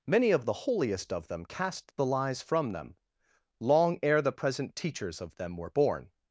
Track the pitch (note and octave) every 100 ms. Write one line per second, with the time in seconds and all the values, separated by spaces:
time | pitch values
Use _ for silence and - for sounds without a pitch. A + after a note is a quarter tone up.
0 | - G3+ A#3+ D#3+ A#2 G#2 - A3+ B2+ F#2+
1 | - F2+ E2 E2+ E2+ - F#3 - _ -
2 | C3 C3 C3+ B2+ - D#3+ C#3 F2 B1+ -
3 | _ _ _ _ _ _ A2+ D3+ E3+ F3
4 | D3 D3+ C#3 - C#3 C3 C3 - E3+ -
5 | G2 D#2+ F2 - F2 F2 E2+ C#3+ C#3+ D#2
6 | B1+ _ _